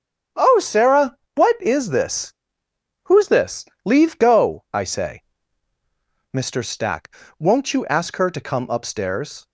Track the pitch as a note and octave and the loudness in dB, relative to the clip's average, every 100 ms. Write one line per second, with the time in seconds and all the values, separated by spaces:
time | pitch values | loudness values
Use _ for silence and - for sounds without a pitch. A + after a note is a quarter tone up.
0 | _ _ _ - D#4+ A#4 - G#3 B3 C#4+ | _ _ _ 0 2 2 2 2 4 4
1 | C4+ _ _ - G4 A#4 E4+ C#4 A3+ B2 | 0 _ _ 2 2 2 -2 -2 -2 -2
2 | E2 - - _ _ _ _ _ _ _ | -2 -6 -12 _ _ _ _ _ _ _
3 | _ G4 G4+ E3+ F2+ - - _ F#3 C#4 | _ 2 4 0 0 -8 -18 _ 0 2
4 | D#4+ - A#3 A3 A2+ D#2 _ G#2 F#2+ - | 2 2 4 4 2 -4 _ -6 -6 -6
5 | E2+ - _ _ _ _ _ _ _ _ | -8 -10 _ _ _ _ _ _ _ _
6 | _ _ _ C3 B2 C3 A2+ - G#2+ D#2+ | _ _ _ -6 -4 -6 -8 -6 -6 -6
7 | - - - _ D#3+ C4 C#4 C4+ - D3+ | -10 -20 -20 _ 0 0 0 -6 -2 -4
8 | F3 - F#3 D#3+ - C3 B2+ A#2+ - - | -4 -4 -4 -4 -6 -6 -4 -6 -6 -6
9 | F#2+ G2 D3+ - _ | -4 -6 -8 -16 _